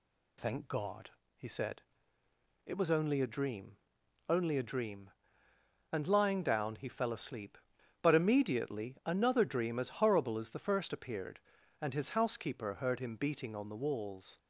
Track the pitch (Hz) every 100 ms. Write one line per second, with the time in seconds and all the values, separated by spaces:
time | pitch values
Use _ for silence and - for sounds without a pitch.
0 | _ _ _ - 117 110 - 120 101 104
1 | 104 _ _ _ 117 - 107 - _ _
2 | _ _ _ _ _ _ - 185 160 156
3 | 156 143 127 143 139 107 101 98 _ _
4 | _ _ - 175 170 143 117 131 113 101
5 | 95 _ _ _ _ _ _ _ _ 160
6 | 147 208 202 190 147 110 107 110 131 -
7 | 123 113 - 117 101 - _ _ _ _
8 | 170 160 185 262 254 123 113 104 117 131
9 | - 180 240 247 143 127 113 120 127 -
10 | 214 185 123 110 110 151 - 196 - -
11 | - 104 92 - _ _ _ _ 147 147
12 | 135 226 226 - 151 123 107 98 127 123
13 | 123 113 147 143 123 104 104 107 143 131
14 | 104 95 - -